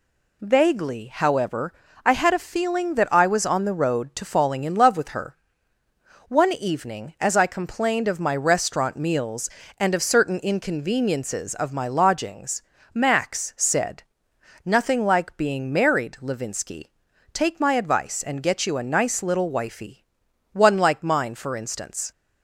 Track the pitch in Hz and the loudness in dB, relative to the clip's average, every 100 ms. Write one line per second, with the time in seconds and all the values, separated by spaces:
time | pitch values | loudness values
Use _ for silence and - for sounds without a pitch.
0 | _ _ _ _ 202 262 330 247 147 120 | _ _ _ _ 2 6 6 2 -4 -6
1 | 117 - 151 139 120 117 160 _ _ - | -10 2 4 4 2 -2 -6 _ _ -2
2 | - 254 339 349 - 349 359 359 349 262 | 0 4 2 2 -4 -4 -2 -2 -2 0
3 | 202 175 180 214 - 185 202 180 131 120 | 4 4 4 2 0 0 0 0 0 0
4 | 131 - - 170 143 135 147 185 254 180 | -4 -12 -2 0 0 -2 -4 4 4 4
5 | - - - _ _ _ _ _ _ _ | -6 -8 -10 _ _ _ _ _ _ _
6 | _ - _ 262 370 - 202 151 120 107 | _ -20 _ 2 2 0 -4 -4 -6 -12
7 | 120 _ 202 196 180 - 175 - 226 226 | -14 _ 0 2 2 -2 -8 -2 -2 0
8 | 214 175 160 139 151 175 - 151 131 - | -2 -2 -2 0 2 2 0 -2 -2 -2
9 | 160 156 117 113 - - - _ 196 185 | -2 -2 -2 -6 -10 -12 -20 _ 0 0
10 | - 233 214 180 196 196 - 160 147 247 | 2 4 4 0 -2 -4 -4 -4 -2 0
11 | 233 147 131 107 82 - 143 139 123 135 | 0 -2 -4 -8 -8 -6 -6 -4 -4 2
12 | 185 180 104 101 - - _ _ _ 226 | 2 2 -6 -10 -10 -10 _ _ _ 0
13 | 262 196 - - - - - 147 120 - | 2 2 0 -10 -10 -4 -2 0 -4 -10
14 | _ _ _ _ _ - 180 220 233 254 | _ _ _ _ _ -12 0 0 2 0
15 | 202 180 175 - 147 135 131 151 277 214 | 2 2 0 -6 -4 -4 -2 2 2 2
16 | 117 - 131 123 117 101 - 80 - _ | -4 -10 -8 -6 -6 -8 -10 -12 -16 _
17 | _ _ _ - 330 320 277 262 175 127 | _ _ _ -2 -2 0 0 0 2 0
18 | - - - 139 151 185 202 139 120 160 | 0 -10 -6 -4 -2 -2 -2 -4 0 0
19 | 240 - 180 180 180 131 117 - 104 120 | 0 -2 -2 -2 -2 -4 -6 -12 -16 -18
20 | _ _ _ _ _ 190 214 196 175 147 | _ _ _ _ _ 4 4 6 2 2
21 | 165 151 120 117 139 120 113 - 92 - | 0 0 -2 -8 -8 -6 -8 -10 -10 -10
22 | - _ _ _ | -10 _ _ _